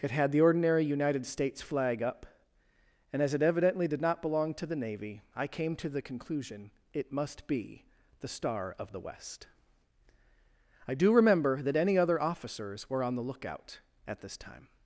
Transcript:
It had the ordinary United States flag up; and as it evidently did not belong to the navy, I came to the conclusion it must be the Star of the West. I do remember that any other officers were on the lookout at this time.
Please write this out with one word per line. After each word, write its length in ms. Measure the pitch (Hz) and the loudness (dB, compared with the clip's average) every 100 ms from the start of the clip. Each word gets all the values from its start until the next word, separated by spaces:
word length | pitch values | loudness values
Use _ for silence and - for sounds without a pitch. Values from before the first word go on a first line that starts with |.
It 100 | 139 | -2
had 200 | 139 143 | 0 2
the 100 | 147 | 6
ordinary 420 | 165 170 165 160 | 6 6 4 4
United 420 | 151 143 143 139 123 | 2 2 2 0 -4
States 340 | - 139 - | -2 -2 -2
flag 400 | - 143 131 113 | -4 0 0 0
up; 240 | 117 - - _ _ _ _ _ _ _ _ | -2 -4 -18 _ _ _ _ _ _ _ _
and 80 | 139 | 0
as 140 | 143 | 0
it 80 | 139 | 4
evidently 440 | 156 170 180 185 170 | 4 4 2 2 -2
did 140 | 143 | 0
not 200 | 165 170 | 0 0
belong 340 | 160 156 156 | 0 0 -2
to 100 | 156 | -4
the 100 | 156 | -6
navy, 460 | 160 113 104 107 104 _ | -4 -4 -6 -8 -12 _
I 100 | 117 | -8
came 300 | 143 - 160 | -6 -4 -4
to 140 | 165 160 | -4 -4
the 120 | 139 | -6
conclusion 720 | - 123 - 151 123 104 104 _ _ | -6 -12 -6 -6 -6 -14 -16 _ _
it 200 | 151 - | -6 -4
must 340 | 139 147 - | -4 -6 -8
be 400 | - 135 104 107 _ _ _ _ | -4 -4 -4 -14 _ _ _ _
the 80 | 127 | -12
Star 480 | - 139 110 95 - | -6 -4 -2 -6 -8
of 120 | 92 | -10
the 80 | 95 | -10
West. 480 | 80 - - - - _ _ _ _ _ _ _ _ _ _ _ _ _ - | -12 -12 -16 -18 -20 _ _ _ _ _ _ _ _ _ _ _ _ _ -8
I 80 | |
do 180 | 135 190 | 2 6
remember 480 | 240 220 180 139 135 | 8 8 6 4 2
that 140 | 139 | 2
any 220 | 151 180 190 | 2 4 4
other 220 | 175 165 | 4 2
officers 720 | 151 170 117 - 104 101 - | 0 -4 -10 -10 -10 -10 -6
were 140 | 131 | -2
on 120 | 123 | 0
the 60 | 123 | -2
lookout 580 | 120 131 92 76 - - _ _ - | -4 -6 -8 -10 -14 -20 _ _ -12
at 140 | 104 | -10
this 160 | - - | -10 -14
time. 320 | - - 127 _ | -16 -18 -20 _